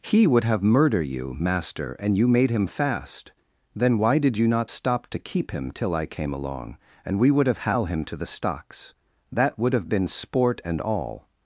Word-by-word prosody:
"He 220 0 +5
would 120 -9 +5
have 110 -3 0
murder 125 - +5
you, 65 -2 -6
Master, 90 -1 -3
and 100 -1 +1
you 115 +4 +4
made 125 +2 +5
him 110 -4 +1
fast! - - -4 0.4
Then 120 +1 +3
why 115 +7 +4
did 140 -7 +2
you 115 +1 +3
not 115 0 +1
stop 125 -1 -2
to - - -7
keep - - -4
him 65 -1 -6
till - - -3
I - - -2
came 75 -2 -5
along, 70 -2 -8 0.3
and 100 +1 -2
we 130 +5 +6
would 140 -1 +3
have 125 - +1
hal 100 - 0
him 80 -3 -3
to - - -9
the - - -6
stocks? - - -7 0.4
That - - +1
would 125 +3 +1
have 110 -10 0
been 95 -4 +1
sport 125 +5 -1
and 85 -2 -3
all. 110 -1 -4
110 Hz, 210 wpm, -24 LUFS, 85-125 Hz, 0.4 s, we